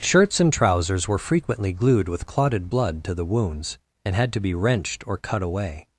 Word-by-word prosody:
Shirts 190 +2 +6
and 170 -3 +6
trousers 90 - +2
were 100 -2 0
frequently 120 - -1
glued 110 -1 +3
with 85 0 -5
clotted 110 -10 -1
blood 85 -11 -1
to 90 - -4
the 85 -1 -4
wounds, 90 -7 -3 0.3
and 95 -2 -1
had 120 +1 +1
to 115 - -1
be 95 -2 -2
wrenched 105 +1 -1
or - - -4
cut - - -4
away. 85 -3 -5
95 Hz, 200 wpm, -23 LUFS, 90-120 Hz, 0.3 s, Shirts